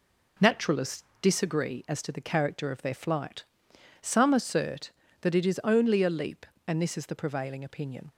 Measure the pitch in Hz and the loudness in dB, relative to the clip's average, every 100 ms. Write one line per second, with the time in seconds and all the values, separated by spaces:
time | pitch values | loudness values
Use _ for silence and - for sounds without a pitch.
0 | _ _ _ _ 208 226 - 147 131 - | _ _ _ _ 4 4 -2 -2 -2 -8
1 | _ _ 190 180 185 151 135 123 - 147 | _ _ 2 2 -2 -2 -4 -6 -6 -6
2 | - 143 - 160 147 - 143 131 135 123 | -6 -10 -2 0 0 -2 -6 -4 -6 -6
3 | - 156 131 - - _ _ - - - | -2 -2 -4 -14 -18 _ _ -20 -20 -14
4 | - 220 269 262 - 165 147 - - _ | 0 4 6 4 2 -2 -2 -8 -14 _
5 | _ _ 180 175 175 175 214 226 233 202 | _ _ 0 2 2 0 2 4 4 4
6 | 185 160 147 - - _ - 160 170 - | 2 0 -6 -8 -20 _ -4 0 0 -4
7 | - - 160 139 135 135 139 - 139 127 | -8 -6 -4 -4 -6 -8 -12 -8 -8 -8
8 | 151 | -12